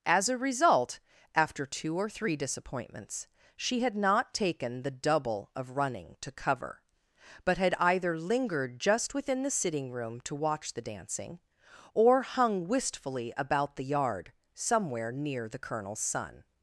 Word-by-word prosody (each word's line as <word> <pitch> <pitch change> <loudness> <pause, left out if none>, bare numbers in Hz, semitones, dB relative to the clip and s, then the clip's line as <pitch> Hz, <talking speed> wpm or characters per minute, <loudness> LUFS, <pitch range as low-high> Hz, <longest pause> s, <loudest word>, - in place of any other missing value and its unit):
As 200 +5 +6
a 255 - +1
result, 270 +6 +4 0.4
after 155 -2 +3
two 155 +3 -4
or 200 +4 -1
three 215 -5 -2
disappointments, 140 -3 -6 0.3
she 250 -2 0
had 255 -4 +1
not 205 +4 +3
taken 125 - -2
the 140 - -3
double 130 -6 0
of 130 -1 -7
running 125 -10 -3
to - - -8
cover, - - -3 0.6
but 180 -1 +3
had 185 -1 +3
either 175 -1 +3
lingered 160 - -1
just 210 - +3
within 270 -2 -1
the 280 - -1
sitting 150 - 0
room 120 -1 -7
to 150 - -6
watch 155 +1 -2
the - - -7
dancing, 115 - -8 0.5
or 245 +4 +8
hung 230 -7 +2
wistfully 135 - -2
about 140 +1 0
the 135 - -6
yard, 145 +1 -1 0.2
somewhere 155 - 0
near 130 -4 -4
the 130 - -10
colonel's 110 -4 -7
son. - - -2
155 Hz, 150 wpm, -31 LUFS, 130-210 Hz, 0.6 s, or